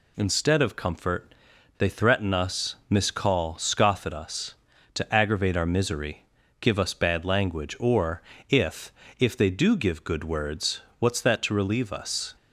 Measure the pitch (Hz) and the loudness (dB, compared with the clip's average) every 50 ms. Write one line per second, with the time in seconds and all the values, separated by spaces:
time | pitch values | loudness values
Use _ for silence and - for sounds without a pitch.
0 | _ _ _ - 104 95 - - - 147 151 151 139 104 - - - 92 85 - | _ _ _ -2 -2 0 0 0 2 2 4 4 2 0 -2 -4 -4 -4 -4 -2
1 | - 92 87 87 - - - _ _ - - - _ _ _ _ 101 95 - - | -4 -4 -4 -4 -6 -16 -20 _ _ -20 -20 -20 _ _ _ _ -2 -2 0 2
2 | 104 117 127 - 107 98 98 90 90 92 - - - - - - _ _ 104 101 | 4 4 4 4 2 0 0 0 0 -2 -4 -6 -6 -8 -10 -14 _ _ 2 2
3 | 95 - - - - 104 95 87 82 80 82 - - - - - 110 104 98 - | 2 0 -4 0 0 2 2 2 0 -4 -6 -6 -4 -4 2 4 4 4 2 0
4 | - 82 78 76 80 - - - - - - _ _ _ _ _ _ _ _ - | -6 -8 -8 -8 -12 -10 -10 -10 -10 -10 -14 _ _ _ _ _ _ _ _ -8
5 | - - 117 107 107 101 107 92 98 95 87 87 82 85 87 92 98 - 80 73 | -4 2 2 2 4 2 0 0 0 0 2 0 0 2 0 0 0 -2 -4 -6
6 | 73 73 - - _ _ _ _ _ _ _ _ - 123 104 101 92 - - _ | -6 -8 -10 -14 _ _ _ _ _ _ _ _ 0 2 2 2 -2 -2 -2 _
7 | 95 87 85 82 80 92 95 101 101 92 80 80 73 71 - - 120 120 123 107 | 0 0 0 0 0 0 0 0 0 0 -2 -6 -8 -8 -8 -4 0 2 2 2
8 | 85 80 82 - _ - - - - _ 143 131 92 80 - - - - _ _ | 0 0 -4 -6 _ -20 -20 -20 -2 _ 2 2 2 0 -4 -10 -16 -18 _ _
9 | - - - _ 127 113 - - 107 95 92 95 156 214 240 175 113 92 80 76 | -20 -20 -2 _ 0 0 2 2 2 2 2 2 2 2 2 2 0 -2 -2 -2
10 | _ - 85 76 80 80 80 76 73 73 78 78 - - - - - _ _ _ | _ -6 -6 -4 -4 -4 -4 -4 -2 -4 -6 -4 -4 -6 -6 -6 -14 _ _ _
11 | 117 120 - - - 131 110 - - - 107 101 98 95 107 123 127 98 - - | 0 0 0 2 0 0 0 0 -2 -2 0 0 0 0 0 -2 -2 -4 -8 -10
12 | - - - - - - - _ _ _ | -8 -8 -6 -6 -8 -10 -14 _ _ _